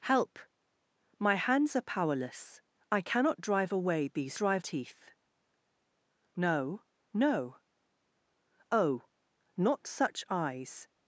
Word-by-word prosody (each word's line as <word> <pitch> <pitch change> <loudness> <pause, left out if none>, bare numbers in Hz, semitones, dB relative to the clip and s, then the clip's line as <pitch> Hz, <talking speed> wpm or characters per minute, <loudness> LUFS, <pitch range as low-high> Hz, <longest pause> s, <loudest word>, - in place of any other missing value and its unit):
Help! 260 -1 +2 0.8
My 205 -1 +5
hands 270 +8 +3
are 255 - +3
powerless; 145 - -3 0.3
I 210 -1 +4
cannot 255 - +2
drive 195 -3 +1
away 180 -6 +1
these 140 -1 -5
drive 195 -3 +1
teeth! 145 -7 -8 1.2
No, 170 - 0 0.3
no! 210 - +1 1.1
Oh! 160 - +3 0.5
Not - - +2
such - - -1
eyes! 140 -8 -4
185 Hz, 100 wpm, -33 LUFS, 145-215 Hz, 1.2 s, My